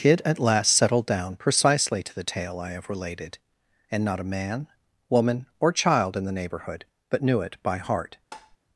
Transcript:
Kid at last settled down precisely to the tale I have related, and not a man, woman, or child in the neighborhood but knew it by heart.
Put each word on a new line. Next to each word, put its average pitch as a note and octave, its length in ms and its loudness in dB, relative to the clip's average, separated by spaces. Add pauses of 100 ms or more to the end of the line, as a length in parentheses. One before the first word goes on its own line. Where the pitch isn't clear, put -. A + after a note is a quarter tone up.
Kid D#3 240 8
at D#3+ 140 0
last A2 320 4
settled A#2 340 4
down F#2 300 -2
precisely C#3 640 2
to - 140 -12
the F#2 80 -8
tale F2+ 360 -6
I F2+ 120 -8
have F2+ 180 -12
related, F2 480 -8 (540)
and G#2+ 120 0
not F#2+ 160 -2
a F2+ 40 -6
man, G2 440 -6 (440)
woman, A#2+ 340 2 (140)
or D#3+ 120 4
child A#2+ 460 2
in G2 60 -2
the G2 80 -4
neighborhood F2+ 540 -8 (260)
but - 120 0
knew B2+ 200 2
it E2+ 220 -10
by F#2 160 -2
heart. F2 380 -6 (580)